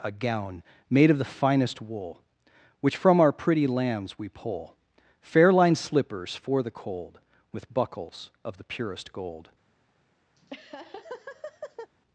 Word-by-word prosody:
A 105 - -5
gown 100 -5 -6 0.3
made 145 +5 +7
of 155 - +3
the 135 - -3
finest 135 -2 0
wool, 110 -2 -12 0.6
Which 140 -1 0
from 185 -2 +5
our 155 -3 +7
pretty 155 -1 0
lambs 125 -6 -3
we 105 -2 -10
pull, - - -10 0.5
Fair 170 +4 +6
lined 175 -3 +5
slippers 130 -11 -3
for 135 0 -2
the 115 - -8
cold, 90 -4 -12 0.3
With - - -13
buckles - - -6
of - - -11
the - - -20
purest - - -9
gold. 85 -4 -12
125 Hz, 130 wpm, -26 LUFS, 105-150 Hz, 0.6 s, made